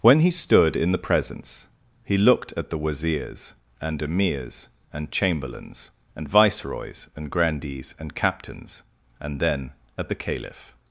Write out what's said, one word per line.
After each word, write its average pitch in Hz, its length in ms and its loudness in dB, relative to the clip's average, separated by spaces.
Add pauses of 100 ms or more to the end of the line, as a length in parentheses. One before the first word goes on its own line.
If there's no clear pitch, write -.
When 135 200 8
he 175 100 6
stood 85 440 4
in 87 160 2
the 92 60 2
presence, - 680 -2 (360)
he 98 140 0
looked 110 400 4
at 80 140 -4
the 82 60 -2
Wazirs 76 760 -2 (260)
and 76 220 -4
Emirs 76 680 -2 (240)
and 76 180 -6
Chamberlains, 67 800 -4 (240)
and 76 140 -8
Viceroys 69 880 2
and 76 120 -8
Grandees 73 720 -2
and 78 160 -10
Captains, - 680 -6 (380)
and 73 200 -6
then 69 300 0 (260)
at 87 120 -6
the 104 80 -4
Caliph. - 640 -8 (140)